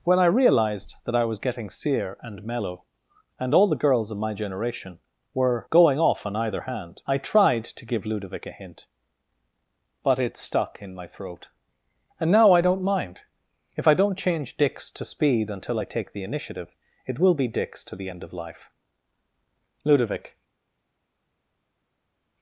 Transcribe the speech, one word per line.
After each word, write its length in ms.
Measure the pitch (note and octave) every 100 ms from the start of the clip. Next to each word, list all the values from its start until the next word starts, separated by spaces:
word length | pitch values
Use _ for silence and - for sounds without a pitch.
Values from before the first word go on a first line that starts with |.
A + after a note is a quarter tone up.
When 160 | - F3+
I 60 |
realized 680 | F3 G#3+ B3+ B2+ A2 G#2 - -
that 100 | -
I 100 | A#2
was 120 | A#2 A2
getting 320 | C3 B2 G#2+
sere 480 | - D3 C3 F#2+ G2+
and 220 | A#2+ G2+
mellow, 420 | G#2+ A#2+ F#2+ F2+ _ _ _ _ _ _
and 140 | B2+
all 140 | D3+ G3+
the 80 |
girls 340 | C#3+ D3 B2 G#2+
of 80 | G#2
my 160 | A2
generation 640 | G#2 G#2 F#2+ A#2 - F#2+ E2+ _ _ _
were 320 | C3 B2+ A#2+ -
going 300 | E3 E3+ C3+
off 260 | D#3+ G#2+
on 100 | G#2
either 260 | G2+ A2+ F#2+
hand, 420 | - A#2+ F2 -
I 140 | - C#3
tried 460 | - G#3+ F3+ A#2+
to 200 | A2 -
give 220 | A2+ A#2 G#2+
Ludovic 400 | G#2+ F#2+ F#2 F#2
a 40 |
hint. 340 | - F#2 E2 - _ _ _ _ _ _ _ _ _ _ _
But 140 | C#3 B2
it 200 | B2 -
stuck 440 | - C3 G#2 -
in 140 | G2
my 100 | F#2
throat. 440 | F2 - F#2+ F2 - _ _ _ _ _ _ _
And 120 | E3
now 200 | G#3 A3
I 100 | F3
don't 220 | F3 F#3+
mind. 380 | F#3 G3 F#2+ F#2 _ _ _ _ _ -
If 100 | D#3
I 60 |
don't 240 | D3+ G3+ F#3
change 400 | F#3 E3 C3+ -
Dix 320 | C#3+ - -
to 160 | -
Speed 440 | B2 - D3 A#2 G#2+
until 280 | G2 - A2+
I 60 |
take 300 | G#2 A#2 G2+
the 100 | G2+
initiative, 500 | F#2+ C#3 - F2+ E2+ _ _ _ -
it 140 | B2+
will 140 | F#3
be 140 | D3+ B2
Dix 360 | A2 F#2 -
to 120 | - F#2+
the 120 |
end 180 | F#2+ F2+
of 100 | F2
life. 360 | F2+ E2+ - - _ _ _ _ _ _ _ _ _ _ _ D3+
Ludovic 520 | C#3+ A2 F#2+ - _ _ _ _ _ _ _ _ _ _ _ _ _ _ _ _ _ _ _ _ _